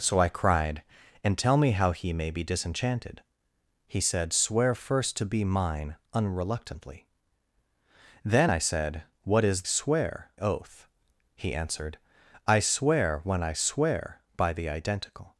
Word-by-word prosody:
So 95 - +3
I 90 -1 +5
cried, 80 -6 +1 0.4
'And 100 -3 +1
tell 130 +7 +4
me 145 -3 +5
how 95 -4 +3
he 90 +1 -5
may 80 -1 -3
be 85 +2 -5
disenchanted.' 90 +8 -3 0.7
He 100 - -4
said, 85 -3 +1
'Swear 120 +7 +4
first 135 +1 -1
to 110 - -1
be 105 +2 -1
mine 80 -6 -2 0.2
unreluctantly.' 105 0 -4 1.2
Then - - +5
I - - +2
said, 75 +1 -1 0.2
'What 110 +3 +3
is 95 -2 +1
swear - - 0
oath?' - - -5 0.5
He - - -5
answered, 75 -1 -5 0.5
'I 110 0 +7
swear, 120 - +3
when 95 -3 -2
I 80 -1 -3
swear, 75 - 0 0.2
by 85 -1 +1
the 80 0 -6
Identical.' 100 +7 -6
90 Hz, 140 wpm, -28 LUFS, 80-110 Hz, 1.2 s, I